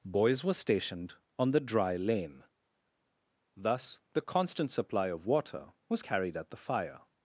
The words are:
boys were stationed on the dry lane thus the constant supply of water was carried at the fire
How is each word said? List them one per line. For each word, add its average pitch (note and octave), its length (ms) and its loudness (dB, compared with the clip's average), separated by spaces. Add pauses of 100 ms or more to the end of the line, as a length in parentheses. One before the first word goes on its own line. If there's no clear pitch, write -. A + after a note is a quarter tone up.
boys A2 400 4
were F#3 100 0
stationed F#2 600 -2 (240)
on B2+ 140 4
the D3 80 4
dry A2 360 2
lane F2+ 480 -2 (1120)
thus G#2+ 440 -2 (140)
the D#3+ 80 2
constant F3 520 0
supply F#2+ 360 0
of E2+ 180 -4
water A#2 480 -2 (160)
was A3+ 120 -2
carried F#2 380 -2
at D#2+ 140 -8
the - 80 -14
fire F2 420 -4 (240)